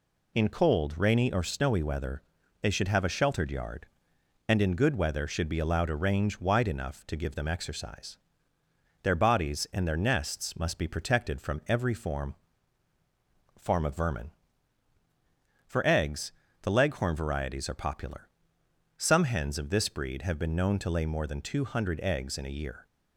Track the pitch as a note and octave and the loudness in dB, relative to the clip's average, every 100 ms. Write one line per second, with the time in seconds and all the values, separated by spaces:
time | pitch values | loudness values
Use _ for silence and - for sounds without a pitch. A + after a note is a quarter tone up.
0 | _ _ _ A#2 G#2+ - E3+ G2 D2 D2+ | _ _ _ 2 2 4 4 4 2 2
1 | G2+ A#2 B2 F#2 E2+ - C#3+ G2+ D2 C#2 | 4 4 2 0 -2 -2 0 2 0 -2
2 | C2 C#2 _ _ _ _ G#2+ - F#2 G#2 | -4 -8 _ _ _ _ -2 0 2 2
3 | F#2 - C#3+ C3 D2 C2+ A1+ A#1 - _ | 2 0 0 0 -2 -4 -6 -10 -16 _
4 | _ _ _ _ - A2 G2 F2 D3 A#2+ | _ _ _ _ 2 4 4 4 2 2
5 | D#2+ D2 D2 - D#2+ D#2+ D#2 E2+ E2 D2+ | 0 0 -2 -2 -2 0 0 0 0 0
6 | G2 G2 G#2 - F2+ G#2+ A2 C#2 C2 - | 0 2 0 0 2 2 2 -2 -6 -10
7 | - D#2 D#2 D2+ D2+ E2 - - - - | -10 -6 -6 -4 -4 -4 -6 -10 -12 -14
8 | - - _ _ _ _ _ _ _ _ | -16 -18 _ _ _ _ _ _ _ _
9 | F#2+ E2+ A2 A#2 D2+ C#2+ - G2 F2 D#2 | 0 4 4 4 0 -4 -4 -2 0 2
10 | A2 G#2+ D2+ - - - E2 - E2+ E2+ | 2 0 -2 -8 -8 -4 -4 -2 -4 -4
11 | - B2 - C2+ - D2 - A#2+ B2 A2+ | 0 0 0 -6 -4 -6 -2 0 0 -2
12 | - C#2+ C#2 - _ _ _ _ _ _ | -4 -4 -6 -8 _ _ _ _ _ _
13 | _ _ _ _ _ _ - F2 D#2 C#2+ | _ _ _ _ _ _ 0 2 2 0
14 | E2 A#1+ - _ _ _ _ _ _ _ | -2 -2 -10 _ _ _ _ _ _ _
15 | _ _ _ _ _ _ _ B2+ D3 D3+ | _ _ _ _ _ _ _ 0 2 2
16 | D2 D2 - - _ _ - G#2 D3 - | 2 -4 -10 -14 _ _ 0 4 2 2
17 | F#2 D2+ D#2 C#2+ C2+ C2+ C#2 C#2+ D#2 C#2+ | 0 0 0 -2 -4 -6 -8 -4 -6 -6
18 | C2+ C#2 - _ _ _ _ _ _ _ | -10 -12 -16 _ _ _ _ _ _ _
19 | - D#3+ D3+ G#2 C#2+ D2 C#2+ G2+ - - | 4 4 4 2 0 -4 0 0 0 -4
20 | C2+ C2 E2+ D2+ E2 E2 F#2+ G2+ - E2+ | -6 -4 -4 -2 0 2 2 2 0 0
21 | D#2 D#2 D2+ D2 - C#3+ C3 A#2 F#2+ E2 | 0 -2 -4 -6 -4 -4 -2 -2 -2 -2
22 | G2 D2 C2 C2+ C2+ C#2+ D2 - _ _ | 0 -2 -4 -8 -6 -6 -8 -10 _ _
23 | _ | _